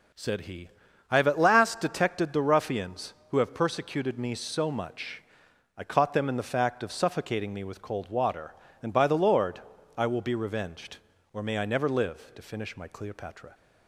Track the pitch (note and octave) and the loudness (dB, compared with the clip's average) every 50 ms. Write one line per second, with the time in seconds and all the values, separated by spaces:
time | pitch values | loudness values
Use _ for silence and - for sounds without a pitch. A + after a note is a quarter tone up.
0 | _ _ _ - - A#2+ G#2 F#2+ E2+ - F#2 F2 F2 - _ _ _ _ _ _ | _ _ _ -8 -4 -4 -4 -4 -6 -10 -12 -12 -14 -16 _ _ _ _ _ _
1 | _ _ B2+ C#3 C3+ C#3+ C#3+ D#3+ D#3+ F#3 G#3+ A3+ A3+ A3 - - - D#3 - - | _ _ 4 4 4 4 4 6 6 8 8 8 8 6 2 -4 -4 -4 0 0
2 | - F3+ - - F3 D3 C#3+ D3+ C#3 C#3+ D3+ D3+ - - C3+ G#2+ F#2 F2+ F2+ - | 0 0 2 -2 -4 0 0 0 4 4 4 4 4 0 -4 -4 -4 -6 -10 -12
3 | - - - _ _ _ - C#3 A#2+ - - - E3 E3 - - C#3+ - - C#3+ | -14 -16 -16 _ _ _ 2 2 2 2 2 0 0 0 0 -6 -10 -6 -6 -4
4 | C3 C3 B2 A#2+ B2 A#2+ A#2+ - - - - - D#3 D#3 D3 A2+ F2+ D#2+ - - | -4 -4 -4 -4 -4 -4 -4 -6 -8 -6 -2 -2 -2 -2 -2 -4 -6 -8 -10 -12
5 | - - - - _ _ _ _ _ _ _ _ _ _ _ - F#2 - - C#3 | -12 -12 -12 -16 _ _ _ _ _ _ _ _ _ _ _ -14 -12 2 4 4
6 | D3 D3 - D3+ C#3 C#3 B2+ A#2+ A2 - - B2 B2 A#2+ - - A#2 G2+ - - | 4 4 2 0 0 0 -2 -4 -4 -2 0 2 2 2 0 -4 -10 -10 -2 0
7 | - F3+ - E3 - - A#2+ G#2+ G2+ G2+ G2 G2+ G2 F#2+ F#2+ - - - A2+ G2+ | 0 0 0 -4 -4 -4 -4 -4 -4 -4 -6 -8 -8 -10 -12 -14 -10 -6 -6 -6
8 | F#2 F2 G#2+ B2 B2+ A2 F2 E2 D#2 - - - - - _ _ - A2+ G2 B2+ | -6 -4 -2 0 0 0 -2 -4 -10 -12 -16 -20 -20 -20 _ _ -10 0 4 4
9 | C#3 D3 D#3 D#3 F3+ G#3+ G3+ B2 G2+ F2+ F2 - - - - - - _ _ - | 4 4 4 4 4 4 4 4 2 0 -2 -8 -16 -20 -20 -20 -20 _ _ -2
10 | A#2+ A#2 A#2+ A#2+ G#2 B2 A#2+ A2+ A2 G2+ G#2 A2 G2+ E2+ E2 E2 - - - - | 0 0 0 -2 0 -2 -2 -2 -2 -4 -4 -4 -6 -6 -10 -14 -16 -18 -18 -20
11 | _ _ _ _ _ _ - G#2 G#2 A2 A2 G#2 G#2 G#2 A#2+ C3+ D3 D3 C3 B2 | _ _ _ _ _ _ -10 -6 -4 -2 -2 -2 0 0 0 0 0 0 2 0
12 | A2+ F2 D#2 - - - - - - - - G#2+ G#2+ - - - F2 E2 - - | 0 0 -4 -10 -18 -20 -20 -20 -14 -12 -8 -8 -8 -8 -10 -14 -14 -14 -12 -12
13 | G#2 G#2 G2+ - - E2 - - - - - _ _ _ _ _ _ | -12 -12 -12 -12 -14 -14 -14 -16 -20 -20 -20 _ _ _ _ _ _